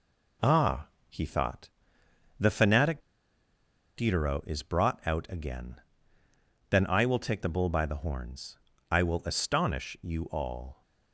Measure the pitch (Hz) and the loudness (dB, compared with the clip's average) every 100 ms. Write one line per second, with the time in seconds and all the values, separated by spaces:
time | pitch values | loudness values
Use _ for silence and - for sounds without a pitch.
0 | _ _ _ _ 120 160 110 64 - _ | _ _ _ _ 4 4 4 0 -8 _
1 | _ - 78 78 62 - - _ _ _ | _ -6 -4 -2 -2 -6 -20 _ _ _
2 | _ _ _ - 104 - 107 110 151 151 | _ _ _ 0 0 4 4 6 4 -2
3 | _ _ _ _ _ _ _ _ _ - | _ _ _ _ _ _ _ _ _ -2
4 | 117 90 73 71 - 78 - 85 110 - | 0 2 2 -2 -4 -8 -2 2 2 0
5 | - 80 - 87 73 64 62 64 _ _ | -4 -4 -4 -8 -8 -8 -10 -16 _ _
6 | _ _ _ _ _ _ _ 98 95 92 | _ _ _ _ _ _ _ 2 4 2
7 | 123 123 - 104 90 87 90 80 76 76 | 2 0 -2 -2 -2 0 0 0 0 -4
8 | 82 67 60 65 - - _ _ _ 85 | -4 -6 -8 -12 -16 -20 _ _ _ 0
9 | 87 85 85 - - 147 170 69 - - | 2 0 -4 -6 -2 0 0 -4 -8 -12
10 | 87 82 - 78 65 62 64 - _ _ | -6 -4 -4 -4 -6 -8 -12 -18 _ _
11 | _ | _